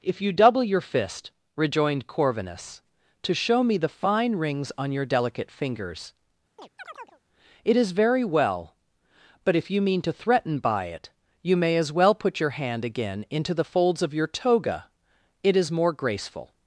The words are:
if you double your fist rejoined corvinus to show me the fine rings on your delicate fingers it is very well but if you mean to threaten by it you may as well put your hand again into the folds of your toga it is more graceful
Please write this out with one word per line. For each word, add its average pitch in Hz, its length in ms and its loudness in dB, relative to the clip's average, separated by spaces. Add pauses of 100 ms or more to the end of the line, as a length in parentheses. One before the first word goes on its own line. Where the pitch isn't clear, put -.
if 180 160 -4
you 196 140 0
double 226 320 6
your 196 160 2
fist - 500 -4 (260)
rejoined 147 500 0
corvinus 110 760 -4 (420)
to 180 120 -2
show 233 280 2
me 226 140 2
the 156 160 -2
fine 220 440 0
rings 143 420 -4
on 139 140 -4
your 139 120 -2
delicate 123 460 0
fingers 104 640 -8 (1500)
it 240 140 4
is 214 160 2
very 233 320 2
well 110 500 0 (680)
but 185 100 2
if 165 160 0
you 196 100 0
mean 190 220 0
to 170 80 -2
threaten 165 480 -2
by 104 280 -2
it 82 240 -14 (300)
you 180 140 0
may 165 220 2
as 151 160 -2
well 185 220 4
put - 260 -4
your 147 160 -2
hand 120 260 -4
again 107 480 -4
into 156 240 -4
the 156 80 0
folds 180 400 2
of 147 100 -2
your 156 140 0
toga 165 600 0 (520)
it 190 140 2
is 180 160 2
more 165 220 0
graceful 101 580 -6 (160)